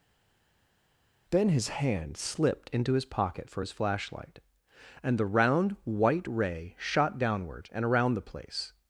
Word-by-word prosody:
Then 195 Hz, +4 st, +5 dB
his 130 Hz, -10 st, +3 dB
hand 95 Hz, -, -2 dB
slipped -, -, 0 dB
into 120 Hz, +2 st, +1 dB
his 130 Hz, 0 st, +2 dB
pocket -, -, -3 dB
for 95 Hz, -, -6 dB
his 95 Hz, 0 st, -5 dB
flashlight, 100 Hz, -1 st, -4 dB, 0.6 s
and 125 Hz, -2 st, +1 dB
the 110 Hz, -, +2 dB
round, 135 Hz, -, +4 dB
white 115 Hz, +11 st, +2 dB
ray 90 Hz, -, -3 dB
shot 150 Hz, -3 st, +1 dB
downward 105 Hz, -9 st, -2 dB
and 115 Hz, +2 st, -3 dB
around 125 Hz, +1 st, +4 dB
the 100 Hz, -, -4 dB
place. -, -, -8 dB
115 Hz, 140 wpm, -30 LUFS, 100-130 Hz, 0.6 s, Then